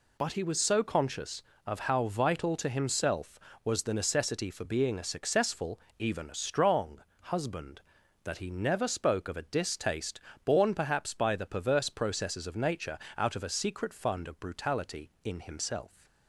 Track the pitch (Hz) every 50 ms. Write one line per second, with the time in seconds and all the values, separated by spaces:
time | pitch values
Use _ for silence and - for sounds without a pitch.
0 | _ _ _ _ 143 160 - 196 190 165 156 - - - 208 214 220 - - 165
1 | 139 131 - - - - - - - - - _ _ - 107 - - - 135 127
2 | 120 107 101 113 127 151 170 - - 170 165 - - 143 120 135 139 131 - -
3 | - 143 104 78 - - - - - - - - _ 113 113 104 - - 107 107
4 | 101 - - 147 139 - 117 - 107 95 - - 95 87 110 120 135 131 110 90
5 | 85 - - - - - - 214 233 - - - 87 82 - - - _ _ -
6 | 110 113 101 85 78 73 - - - - - - 165 202 180 135 90 78 73 -
7 | - _ _ _ - - 175 180 147 123 90 85 71 67 67 - _ _ _ _
8 | _ _ _ _ _ 85 82 - 95 90 90 92 104 135 175 196 247 220 - -
9 | - 156 107 95 - - 85 85 80 - - 156 180 - - - - - 82 80
10 | - - - - - - - - _ - 143 180 202 220 208 - 156 139 147 143
11 | - - - - 113 113 107 92 95 - - 95 87 127 139 143 135 - _ -
12 | 117 107 95 - 104 90 - 92 80 90 82 110 131 156 170 - - - 78 -
13 | - - - - 110 117 - 101 98 90 - - - 208 202 - - - - -
14 | - - 95 90 85 82 78 _ - 90 87 - - 147 143 113 82 - - 78
15 | 76 - _ _ _ 113 90 85 - - 78 76 - - 123 92 - - - -
16 | - _ _ _ _